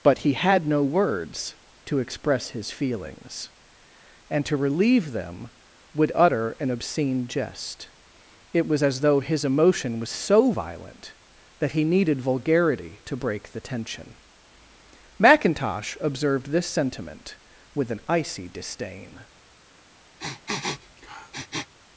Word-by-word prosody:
But 140 -3 +6
he 145 - +2
had 185 +3 +3
no 145 -1 +2
words 140 - -1 0.3
to 145 - -1
express 130 +2 -2
his 110 -3 -7
feelings 125 -9 -7 0.8
and 150 -1 -1
to 150 - 0
relieve 165 - +3
them 95 +2 -9 0.4
would 155 0 +2
utter 115 -10 +4
an 135 -3 -1
obscene 130 +1 -2
jest; 120 - -7 0.6
it 165 -1 +3
was 150 -1 0
as 140 -2 +2
though 145 -1 +5
his 150 +2 -2
emotion 140 -4 +3
was 115 0 -6
so 220 +5 +4
violent - - -8 0.4
that 150 -3 -1
he 155 0 +1
needed 160 -4 +3
vulgarity 130 - +1
to - - -6
break 105 -1 -5
the 115 - -9
tension. 115 -1 -9 1.0
Mackintosh - - +5
observed 140 -2 -1
this 175 +3 +1
sentiment 145 -6 -5 0.4
with 140 -5 -2
an 110 -3 -5
icy 155 - -1
disdain. - - -11
140 Hz, 115 wpm, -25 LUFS, 125-160 Hz, 1.0 s, But